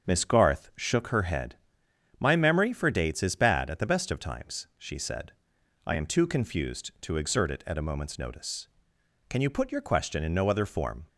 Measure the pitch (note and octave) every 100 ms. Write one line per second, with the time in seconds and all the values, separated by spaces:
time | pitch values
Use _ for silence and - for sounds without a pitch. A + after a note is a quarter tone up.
0 | - F2+ - A#2 F2 C#2 - - - A#2+
1 | - A2+ E2+ D2 A#1+ - _ _ _ _
2 | _ _ C3+ E3 D#3 E3+ A3 B3 E3 F#2
3 | D#2+ D#2 F#2 - A#2+ D2+ B1 - A2 F3+
4 | - D2+ D#2 A#1+ - - - _ - C#2+
5 | - A#1 - _ _ _ _ _ - -
6 | D#2 - E3+ C#3+ A2 E2 C2 A#1+ - _
7 | - D#2+ D2+ - E2 C2+ - D#2+ D2+ D2
8 | D2 - B1+ - - - - _ _ _
9 | _ _ _ B2 C#3 C#3 C4+ C#4+ C#4+ E2+
10 | - D2+ D#2+ F2 G2 G2+ G2+ - C2 G#1
11 | -